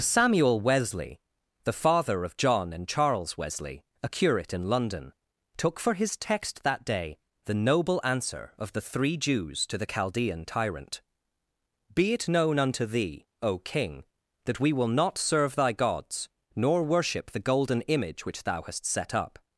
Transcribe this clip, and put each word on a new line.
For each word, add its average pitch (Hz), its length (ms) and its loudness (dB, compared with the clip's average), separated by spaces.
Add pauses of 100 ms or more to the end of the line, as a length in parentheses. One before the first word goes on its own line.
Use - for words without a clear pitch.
Samuel 175 580 4
Wesley, 104 600 0 (440)
the - 100 -2
father 156 500 2
of 87 120 -6
John 101 380 2
and 87 140 -6
Charles 123 500 0
Wesley, 73 460 -8 (180)
a - 80 -6
curate 117 460 0
in 90 160 -4
London, 98 420 -2 (460)
took 165 200 0
for 233 160 0
his 208 220 -2
text - 480 -6
that 135 220 -2
day 87 320 -4 (260)
the 104 100 -2
noble 156 480 2
answer 127 560 -4
of 107 140 -8
the 107 100 -4
three 139 360 -2
Jews 101 480 -2
to - 120 -8
the 101 80 -4
Chaldean 95 600 -2
tyrant. 98 560 -6 (920)
"Be 196 200 4
it - 160 -2
known 160 320 4
unto 127 260 2
thee, 104 400 -2 (160)
O 98 160 2
King, 82 460 -6 (400)
that 123 160 -4
we 151 120 4
will 120 200 2
not 165 260 2
serve 147 380 0
thy 127 160 2
gods, 101 560 -2 (260)
nor 151 300 2
worship 165 480 0
the 104 120 -6
golden 131 380 2
image 113 420 -2
which - 200 -8
thou 87 180 -2
hast - 240 -10
set - 260 -4
up." - 280 -4 (160)